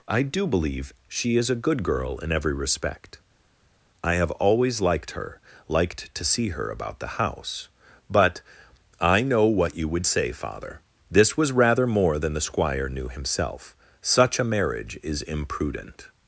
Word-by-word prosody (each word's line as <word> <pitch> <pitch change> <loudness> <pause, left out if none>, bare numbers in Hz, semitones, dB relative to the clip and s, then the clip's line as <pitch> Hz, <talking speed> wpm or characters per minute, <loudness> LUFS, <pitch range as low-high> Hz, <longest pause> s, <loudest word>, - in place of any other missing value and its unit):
I 115 +6 +2
do 190 +9 -2
believe 70 - -2
she 120 0 0
is 120 +1 +2
a 130 - +2
good 155 +7 -1
girl 65 0 -2
in 80 - -6
every 80 -2 0
respect. 70 0 -3 0.8
I 85 0 +2
have 85 -2 +1
always 120 +3 +2
liked 90 -4 0
her; - - -10 0.3
liked - - -2
to - - -5
see 115 +7 +3
her 80 -7 -6
about - - -9
the - - -9
house. - - -4 0.4
But" - - +4 0.6
"I 90 +5 +5
know 120 -4 +3
what 95 -6 +2
you 80 -2 -3
would 85 +3 -2
say, - - +2
father." - - -11 0.3
This 110 0 +6
was 135 -6 +4
rather 120 +2 +4
more 95 -9 +2
than 80 0 -2
the 75 - -4
squire 70 -3 -1
knew 65 -1 -7
himself. 60 - -4 0.3
"Such 125 0 +5
a 125 -2 +1
marriage 105 -3 -2
is 75 -2 -4
imprudent." 75 -1 -7
90 Hz, 165 wpm, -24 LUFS, 75-120 Hz, 0.8 s, This